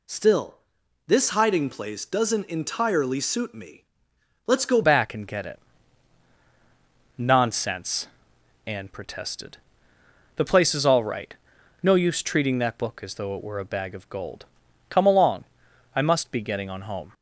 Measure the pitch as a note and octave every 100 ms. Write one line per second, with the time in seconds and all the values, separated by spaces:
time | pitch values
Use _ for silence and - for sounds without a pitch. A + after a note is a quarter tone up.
0 | - - G#3 F3+ F#2+ _ _ _ _ _
1 | - A3+ - G3 A3 F3+ C#3 - G#2+ G#2
2 | - G3 A3 A3 F#3 E3 D3 - A#3 F3
3 | C3 C3+ C3+ A#3 B3 A2 F2 C#2 _ _
4 | _ _ _ _ - B3+ - A#3+ D#3 C#3
5 | A2 A2 G2+ G#2+ F2+ - _ _ _ _
6 | _ _ _ _ _ _ _ _ _ _
7 | _ - B2 C3 A#2+ - G#2 F#2 - -
8 | - _ _ _ _ _ - G#2 G2 -
9 | G2 - - - - - _ _ _ _
10 | _ _ _ - D3 F#3 E3+ D3+ C#3 B2+
11 | G#2+ G2+ - - _ _ _ _ F3+ F#3+
12 | F3 D#3 - D#3+ C#3 B2+ A#2+ - A2+ -
13 | G2 - G2 G2 G#2 G2+ F#2+ G2 F#2+ F#2
14 | _ G2 E2+ - - _ _ _ _ F#3
15 | G3 G3 D#3 G2 - _ _ _ _ C3+
16 | D3+ E3 - B2 G#2+ G2+ G2 F#2+ G2 F#2+
17 | D#2+ _